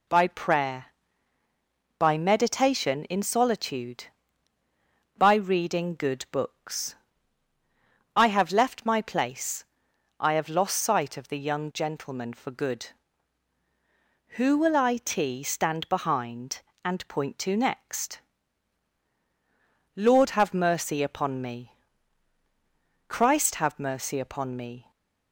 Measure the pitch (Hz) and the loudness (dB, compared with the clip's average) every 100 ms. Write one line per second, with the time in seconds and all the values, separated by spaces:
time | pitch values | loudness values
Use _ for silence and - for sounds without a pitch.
0 | _ 175 180 - - 151 135 131 - _ | _ 2 2 0 2 2 2 -6 -16 _
1 | _ _ _ _ _ _ _ _ _ _ | _ _ _ _ _ _ _ _ _ _
2 | 160 156 175 220 233 - 269 262 151 139 | 2 4 2 2 2 2 2 2 -2 -2
3 | 151 196 202 233 247 208 - 131 120 123 | -4 -4 -2 2 2 0 -4 -8 -8 -14
4 | - _ _ _ _ _ _ _ _ _ | -20 _ _ _ _ _ _ _ _ _
5 | _ _ 190 214 190 180 170 175 175 165 | _ _ 4 6 2 0 0 -2 -4 -2
6 | 143 131 - 143 - _ - - - - | -2 -4 -4 -4 -4 _ -10 -8 -8 -14
7 | _ _ _ _ _ _ _ _ _ _ | _ _ _ _ _ _ _ _ _ _
8 | _ - 226 202 165 196 254 - 226 220 | _ 2 4 4 2 2 2 0 -2 -2
9 | - 175 123 131 - - - _ _ _ | -2 -4 -4 -6 -8 -10 -12 _ _ _
10 | _ _ 156 156 156 160 190 - - 202 | _ _ 0 0 0 0 0 0 2 0
11 | 143 - 127 143 143 147 151 - 156 156 | 0 -10 -10 -8 -4 -4 -6 -4 -4 -6
12 | - 131 120 117 - 123 143 117 - _ | -10 -8 -10 -10 -14 -6 -6 -6 -10 _
13 | _ _ _ _ _ _ _ _ _ _ | _ _ _ _ _ _ _ _ _ _
14 | _ _ _ - 254 294 320 302 254 240 | _ _ _ -2 2 4 4 4 2 0
15 | - - 139 127 143 - 165 160 - 185 | -4 -2 -2 -4 -8 -2 -2 -2 -2 -2
16 | 165 139 120 120 127 - _ _ 180 180 | 0 -2 -2 -10 -10 -12 _ _ -6 -6
17 | - - 139 - 190 202 247 - _ - | -4 -4 -4 -4 -2 0 0 -2 _ -10
18 | - - _ _ _ _ _ _ _ _ | -10 -12 _ _ _ _ _ _ _ _
19 | _ _ _ _ _ _ _ _ _ - | _ _ _ _ _ _ _ _ _ 2
20 | 220 262 262 - 202 185 175 170 - 147 | 6 6 6 2 2 2 2 0 -2 -2
21 | 143 - 139 131 127 120 120 _ _ _ | -2 -2 -4 -2 -6 -10 -14 _ _ _
22 | _ _ _ _ _ _ _ _ _ _ | _ _ _ _ _ _ _ _ _ _
23 | _ - 233 302 - - 156 - 139 131 | _ 2 4 4 0 0 -2 -2 -6 -6
24 | - 139 127 - 131 127 120 120 _ _ | -6 -6 -6 -6 -6 -6 -10 -14 _ _
25 | _ _ _ | _ _ _